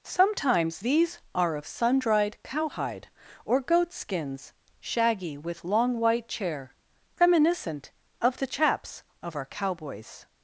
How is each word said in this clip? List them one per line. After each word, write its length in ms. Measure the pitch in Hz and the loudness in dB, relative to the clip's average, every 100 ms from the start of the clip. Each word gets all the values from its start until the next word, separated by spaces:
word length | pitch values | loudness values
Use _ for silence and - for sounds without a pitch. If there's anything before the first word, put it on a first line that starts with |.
Sometimes 760 | - - 392 403 285 185 165 - | -6 2 4 4 2 2 2 -2
these 420 | 220 302 339 - - | 0 2 2 -2 -8
are 220 | 180 175 151 | -2 0 0
of 100 | - | -6
sun 320 | - 233 262 | -2 2 2
dried 380 | 233 214 208 - | 4 2 2 -4
cowhide, 680 | - 285 311 - 135 101 - _ - - | -8 -4 -4 -2 -4 -6 -12 _ -20 -16
or 160 | - 262 | -2 -2
goat 320 | 254 339 349 | 2 2 2
skins 600 | - - 180 143 135 - _ _ _ | -6 -6 -4 -2 -6 -10 _ _ _
shaggy 580 | - 240 233 208 180 143 | -6 0 0 0 -6 -6
with 260 | 160 170 | -8 -6
long 340 | 175 208 247 233 | 0 0 2 2
white 300 | 226 233 233 | 2 0 -4
chair, 460 | - 190 147 131 _ _ _ _ _ | -4 -4 -4 -10 _ _ _ _ _
reminiscent 720 | 349 339 311 349 - 151 - _ _ _ | 4 6 4 2 -4 -6 -10 _ _ _
of 180 | 247 - | 0 0
the" 80 | 277 | -6
chaps" 560 | - 294 139 - - _ _ | 0 0 0 -6 -18 _ _
of 120 | 175 156 | -8 -8
our 100 | 135 | -8
cowboys. 800 | - 196 175 151 104 113 - - _ | -4 -4 -4 -8 -10 -12 -20 -20 _